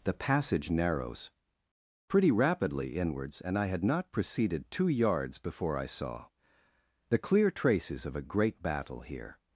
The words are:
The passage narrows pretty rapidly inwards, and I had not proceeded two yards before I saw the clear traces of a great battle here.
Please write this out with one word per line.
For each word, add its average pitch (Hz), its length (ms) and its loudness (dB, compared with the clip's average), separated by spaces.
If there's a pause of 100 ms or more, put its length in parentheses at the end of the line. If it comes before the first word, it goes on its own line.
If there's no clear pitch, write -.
The 92 100 0
passage 135 580 0
narrows 80 600 0 (760)
pretty 190 240 6
rapidly 82 680 0
inwards, 71 440 -2
and 92 160 -2
I 104 100 0
had 92 160 -2
not 151 280 0
proceeded 92 580 -2
two 185 180 0
yards 101 500 2
before 82 400 -4
I 67 80 -2
saw 62 400 -8 (840)
the 117 80 4
clear 202 340 4
traces 90 540 0
of 69 100 -6
a 73 60 -4
great 104 400 0
battle 69 400 -4
here. 58 360 -12 (180)